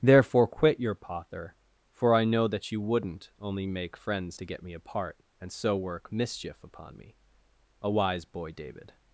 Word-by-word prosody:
Therefore 125 -2 +9
quit 155 +2 +4
your 115 -4 0
pother, 85 -2 -10 0.4
for 120 -1 +4
I 115 0 +7
know 115 0 +4
that 105 0 -4
you 110 - -2
wouldn't 105 -5 -2
only 100 -2 -5
make 90 -3 -6
friends 90 -4 -4
to 95 - -10
get - - -9
me 90 0 -13
apart, 80 - -7 0.2
and 90 0 -13
so 105 0 0
work 90 -3 -7
mischief 115 +2 -4
upon - - -18
me.' - - -22 0.7
A 100 - -1
wise 95 -5 +1
boy 85 -1 -9
David. - - -15
100 Hz, 175 wpm, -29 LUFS, 90-115 Hz, 0.7 s, Therefore